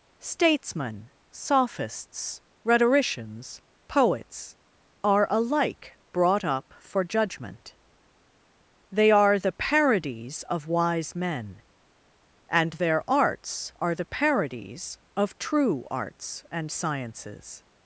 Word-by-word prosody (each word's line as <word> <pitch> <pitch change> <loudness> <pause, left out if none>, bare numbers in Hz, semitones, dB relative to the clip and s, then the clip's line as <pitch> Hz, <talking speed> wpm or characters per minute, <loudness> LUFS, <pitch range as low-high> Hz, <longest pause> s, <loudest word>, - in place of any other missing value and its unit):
Statesmen, 140 - 0 0.2
Sophists, 265 -3 -2 0.2
rhetoricians, 235 - +2 0.3
poets, - - 0 0.5
are 205 0 +4
alike 235 +8 0 0.2
brought 180 +3 +3
up 135 -5 -3
for 195 -1 -2
judgment. 215 +3 -4 1.2
They 215 +2 +6
are 205 -1 +7
the 195 -1 -1
parodies 165 - +1
of 165 -3 -4
wise 170 -1 0
men, 150 - -5 0.9
and 165 -1 +3
their 160 -1 0
arts 275 +2 0
are 175 -1 0
the 175 +1 -5
parodies 155 - -2 0.2
of 200 0 -1
true 300 -3 0
arts - - -7
and 160 -2 -5
sciences. 125 - -6
175 Hz, 95 wpm, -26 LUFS, 150-220 Hz, 1.2 s, are